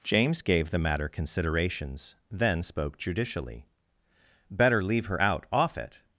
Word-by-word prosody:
James 140 +11 +3
gave 80 -4 +2
the 90 - 0
matter 75 -2 0
considerations, 80 -3 -2
then 85 0 +1
spoke 75 -4 -4
judicially. 90 - -5 0.8
"Better 120 0 +5
leave 115 +4 0
her 90 -4 -3
out - - +2
off - - +2
it. - - -10
85 Hz, 135 wpm, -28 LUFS, 80-105 Hz, 0.8 s, Better